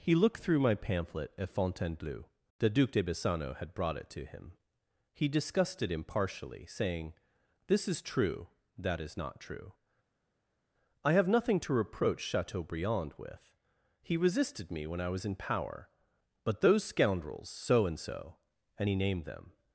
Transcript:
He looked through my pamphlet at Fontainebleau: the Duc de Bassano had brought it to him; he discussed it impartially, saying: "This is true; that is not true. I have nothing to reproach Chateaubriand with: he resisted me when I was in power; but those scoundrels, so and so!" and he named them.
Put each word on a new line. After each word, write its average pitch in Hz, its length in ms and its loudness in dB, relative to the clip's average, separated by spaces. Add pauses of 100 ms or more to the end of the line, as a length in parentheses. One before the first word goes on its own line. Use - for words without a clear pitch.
He 170 120 4
looked 196 240 4
through 160 200 2
my 127 140 6
pamphlet 85 640 -2
at 95 140 -4
Fontainebleau: 82 720 -2 (320)
the 110 140 4
Duc 127 180 4
de 104 140 2
Bassano 82 540 -2
had 80 180 -10
brought 82 220 -2
it - 120 -12
to - 160 -10
him; - 280 -16 (600)
he 147 140 0
discussed 151 560 0
it 90 80 -2
impartially, 80 760 -4
saying: 82 480 -4 (540)
"This - 200 2
is 180 140 -4
true; 92 460 -2 (320)
that 92 200 -2
is 78 160 -8
not 76 240 -6
true. - 340 -12 (1300)
I 147 80 4
have 180 160 6
nothing 220 320 4
to 143 140 -2
reproach - 480 0
Chateaubriand 87 960 -2
with: - 360 -14 (460)
he 165 160 -2
resisted 180 540 0
me 78 160 -4
when 87 120 -4
I 90 120 0
was 92 160 -2
in 98 80 -2
power; 78 560 -4 (520)
but 110 200 0
those 202 200 6
scoundrels, 82 680 0
so 117 340 4
and 80 140 -2
so!" - 400 -10 (400)
and 101 100 2
he 101 80 2
named 95 300 0
them. 57 260 -12 (240)